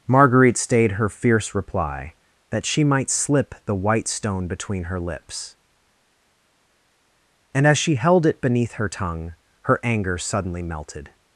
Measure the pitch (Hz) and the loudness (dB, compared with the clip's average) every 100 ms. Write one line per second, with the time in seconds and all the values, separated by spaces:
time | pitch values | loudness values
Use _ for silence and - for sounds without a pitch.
0 | - 131 139 127 127 - - 120 113 98 | 4 6 6 8 6 4 0 2 2 0
1 | 107 - 123 113 - 101 - 95 78 69 | -4 0 2 2 0 -6 -4 -6 -4 -6
2 | 69 _ _ _ _ 110 - - 147 135 | -12 _ _ _ _ -6 -2 0 2 0
3 | 123 - - 143 - - - 98 101 110 | -2 -4 0 0 0 -8 -6 -2 0 0
4 | - - 110 95 90 92 - 95 85 92 | -2 -6 -6 -4 -6 -8 -6 -6 -6 -6
5 | 87 69 - - - _ _ _ _ _ | -6 -10 -12 -14 -14 _ _ _ _ _
6 | _ _ _ _ _ _ _ _ _ _ | _ _ _ _ _ _ _ _ _ _
7 | _ _ _ _ _ 131 147 147 - 139 | _ _ _ _ _ 2 4 4 2 0
8 | 160 185 156 - 131 123 117 - 101 - | 4 4 4 0 0 0 0 -2 -6 -4
9 | 90 82 82 - _ _ - 127 120 110 | -6 -6 -10 -14 _ _ -2 0 0 -2
10 | 95 90 - 107 92 87 85 78 76 76 | -2 -4 -4 -4 -4 -6 -8 -10 -12 -16
11 | 71 _ _ | -18 _ _